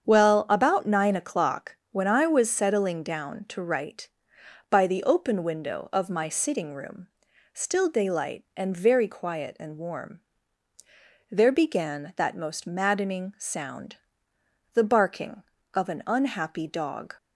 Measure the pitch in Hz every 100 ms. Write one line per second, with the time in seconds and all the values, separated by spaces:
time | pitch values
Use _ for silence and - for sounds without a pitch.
0 | - 214 214 208 - 202 277 196 202 202
1 | 202 190 - 175 147 - - - _ 196
2 | 190 233 320 302 226 - 196 208 196 165
3 | 160 160 147 - 196 - 175 147 143 -
4 | - _ _ _ - - _ 202 185 185
5 | - 349 - 202 165 160 143 85 - 190
6 | 180 175 160 - - 269 156 139 - -
7 | 180 _ _ _ _ - - 359 370 240
8 | 196 165 139 - _ - 190 175 208 254
9 | 208 - 175 160 143 - 156 151 170 147
10 | - 165 _ _ _ _ _ - _ -
11 | - _ _ 180 233 277 311 185 156 147
12 | 147 - 156 - 156 156 - 175 196 202
13 | 196 185 185 - - 165 139 127 - -
14 | _ _ _ _ _ _ _ 240 214 233
15 | 190 - - - _ _ _ 190 185 151
16 | - 240 269 196 160 - 160 170 147 120
17 | - - _